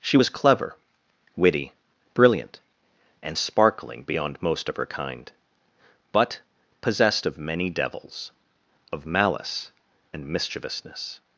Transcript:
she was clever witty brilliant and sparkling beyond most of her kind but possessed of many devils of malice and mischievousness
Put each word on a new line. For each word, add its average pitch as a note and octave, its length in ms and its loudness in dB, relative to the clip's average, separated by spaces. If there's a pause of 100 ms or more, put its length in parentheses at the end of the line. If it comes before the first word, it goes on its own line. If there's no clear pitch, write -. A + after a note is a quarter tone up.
she - 160 2
was B2+ 140 6
clever - 480 2 (580)
witty D#2 380 2 (400)
brilliant A2+ 480 4 (600)
and D#2 160 -8
sparkling C2+ 680 2
beyond D2 380 -4
most E2 280 -2
of - 80 -6
her C2 100 -4
kind C2 460 -10 (800)
but - 280 2 (400)
possessed G#2+ 460 2
of D2+ 120 -4
many E2+ 320 -4
devils - 600 -6 (640)
of D2+ 140 -10
malice F2+ 640 -2 (420)
and D2+ 140 -12
mischievousness - 920 -8 (180)